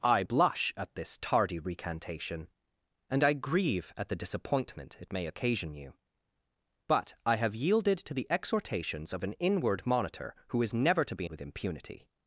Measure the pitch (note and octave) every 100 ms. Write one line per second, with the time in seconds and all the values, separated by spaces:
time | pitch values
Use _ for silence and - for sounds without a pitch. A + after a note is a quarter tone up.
0 | B2 A2 F#2+ B2 E3+ - - - - -
1 | D#2+ - - B2 F#2+ F2 E2+ F2 F2 E2
2 | - D#2+ - E2+ D#2+ _ _ _ _ _
3 | _ C3+ C#3+ D3 C3+ F3 F3+ F#2 - -
4 | G2+ F2 F#2 G2 - C#3 - - C#2+ -
5 | - F#2+ E2 - B2 A#2 D#2+ D2 C#2 -
6 | _ _ _ _ _ _ _ _ - C#3+
7 | - - - A2+ A2+ A2 D3+ A3 G3+ F#3+
8 | - C3 - F3 - G#3+ - F#2+ - D#2
9 | D#2+ F#2 F#2+ - F3 G3+ A#2+ G2 B2 B2
10 | F#2+ - - - _ A#2+ A#2 A#2 C#3+ F3+
11 | C#3+ F#2+ F2 D2+ D2 - G2 D#2 - -
12 | _ _